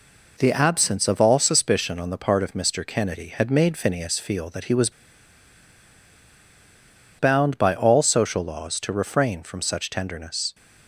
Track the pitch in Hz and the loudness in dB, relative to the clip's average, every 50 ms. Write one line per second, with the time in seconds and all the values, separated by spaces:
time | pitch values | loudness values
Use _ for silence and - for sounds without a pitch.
0 | _ _ _ _ _ _ _ - 139 127 - - 143 165 170 - - - 98 - | _ _ _ _ _ _ _ 2 2 2 4 4 2 2 2 0 0 0 0 -2
1 | - - 98 - 110 110 127 139 - - 160 - - - 104 92 - - 85 87 | 0 -2 4 4 6 6 6 4 2 2 2 0 2 2 0 0 0 -4 -6 -6
2 | 87 87 92 - - - 101 98 95 87 - 95 90 - - 95 82 - - 117 | -6 -6 -8 -4 0 2 2 2 0 -2 -4 -2 -2 -2 -2 -4 -10 -4 -4 -4
3 | 107 92 82 85 82 82 - - 113 117 131 147 165 175 160 - - 107 90 87 | -2 -2 -4 -8 -12 -14 -2 -2 0 2 4 2 2 2 0 0 -2 -2 -2 -2
4 | 82 85 - - - - 104 90 80 87 - 92 - - 123 123 120 - _ _ | -6 -6 -6 -6 -4 -4 -4 -4 -4 -8 -10 -10 0 0 2 2 2 0 _ _
5 | _ _ _ _ _ _ _ _ _ _ _ - _ _ _ _ _ _ _ _ | _ _ _ _ _ _ _ _ _ _ _ -20 _ _ _ _ _ _ _ _
6 | _ _ _ _ _ _ _ _ _ _ _ _ _ _ _ _ _ _ _ _ | _ _ _ _ _ _ _ _ _ _ _ _ _ _ _ _ _ _ _ _
7 | _ _ _ _ - 135 135 139 143 147 135 _ - 95 92 - 123 113 117 143 | _ _ _ _ 2 2 4 4 2 0 0 _ 2 2 2 4 4 6 6 6
8 | 151 - - 123 107 - - 95 87 82 78 78 80 82 - - - - 98 101 | 4 4 2 2 0 2 -2 -4 -4 -4 -8 -10 -10 -8 -8 -8 -6 -4 -4 -4
9 | 95 - - 143 139 123 95 82 82 - - 92 - - - 87 - - - 92 | -4 -2 0 0 0 0 -2 -8 -10 -12 -10 -8 -6 -6 -6 -6 -8 -6 -6 -6
10 | 95 92 85 80 82 85 - - - - _ _ _ _ _ _ _ | -6 -6 -10 -12 -12 -10 -8 -8 -8 -8 _ _ _ _ _ _ _